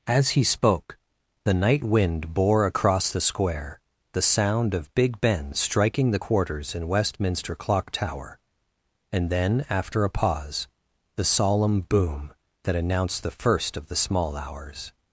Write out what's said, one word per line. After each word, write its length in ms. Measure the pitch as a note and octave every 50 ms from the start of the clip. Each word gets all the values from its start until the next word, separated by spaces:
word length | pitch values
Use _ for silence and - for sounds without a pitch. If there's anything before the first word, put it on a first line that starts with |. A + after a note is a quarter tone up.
| _
As 240 | - A#2 C3+ C#3 -
he 120 | - C#3+ A#2
spoke, 540 | - - - - A2+ F#2+ D#2+ _ - - _ _ _ _ _ _ _ _ _ _
the 80 | G#2+ F#2+
night 300 | F2+ F#2+ A2 C#3 D3 C3+
wind 500 | G#2+ G#2+ A2 G2 E2+ E2 D#2+ D#2+ D#2+ E2
bore 320 | G2 F#2+ G2+ G#2+ G#2+ G#2
across 460 | F#2 - - - G2+ F#2+ F#2+ - -
the 100 | - F#2
square 580 | - - - - G2 F2+ D#2+ D2+ D2 D2 - _ _ _ _ _ _ _ -
the 80 | F#2
sound 520 | - - - - G#2 G2+ G#2+ A#2 A#2+ A2 F#2+
of 200 | F2 D2+ - _
Big 280 | B2 B2+ B2+ A#2 -
Ben 320 | - A#2 G#2 E2 C#2+ C#2 -
striking 580 | - - - - G#2 G2+ A2+ - - C3 B2+
the 80 | G#2
quarters 580 | G2 - - A2+ G2+ F2+ - D#2 D2 D2+ - -
in 140 | F2 E2 E2
Westminster 640 | F#2 G#2 G#2+ - - - G2+ F#2 F2+ - - - E2
Clock 360 | - - - G#2 F#2+ - -
Tower, 480 | - - G#2 D#2+ D#2+ C#2 - - - _ _ _ _ _ _ _ _ _ _ _ _ _ _ _
and 160 | - F#2+ F2 E2+
then, 360 | F2 F2+ F2+ F#2+ A2 B2+ C#3+ -
after 340 | G2+ F#2+ F#2+ - - A2 G#2
a 60 | G2
pause, 560 | - - - G2 D#2+ C#2+ C#2+ C#2+ - - - _ _ _ _ _ _ _ _ _ _
the 80 | - F#2
solemn 560 | - - - G#2+ G2 G2+ G#2 G#2 G#2 G#2 G2+
boom 520 | F2 _ G#2+ G2+ F#2 E2 D2 C#2+ C#2+ C#2+ - _ _ _ _ _
that 120 | _ G2 F2
announced 480 | F2 E2+ F2 F#2 F#2 F#2 F2+ - -
the 80 | - E2+
first 460 | - - - B2 G#2 E2 - - -
of 120 | E2 D#2 -
the 60 | F2+
small 400 | - - - G2 F#2 E2+ D2+ C#2
hours. 580 | C#2+ C#2+ D2+ C#2+ C#2 C#2+ C#2+ D2 - - - _ _ _ _